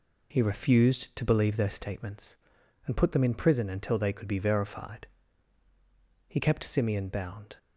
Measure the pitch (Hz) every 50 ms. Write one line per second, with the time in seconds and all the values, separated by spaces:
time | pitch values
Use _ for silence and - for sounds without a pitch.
0 | _ _ _ _ _ _ - 135 113 104 98 - - - 127 117 117 123 131 -
1 | - - _ - 117 110 113 107 107 107 104 110 104 95 - - - 104 95 -
2 | - 101 101 - - - - _ _ _ _ _ _ _ _ _ _ - 127 -
3 | - 165 - 143 131 123 113 - - 170 151 123 110 95 95 98 - - 120 104
4 | 104 101 98 - - 98 101 95 95 104 107 104 101 - - - - - 110 -
5 | - - _ _ _ _ _ _ _ _ _ _ _ _ _ _ _ _ _ _
6 | _ _ _ _ _ _ - 147 - 156 151 - - - - 143 120 113 104 101
7 | 98 98 - 101 92 90 92 104 104 - - _ _ _ _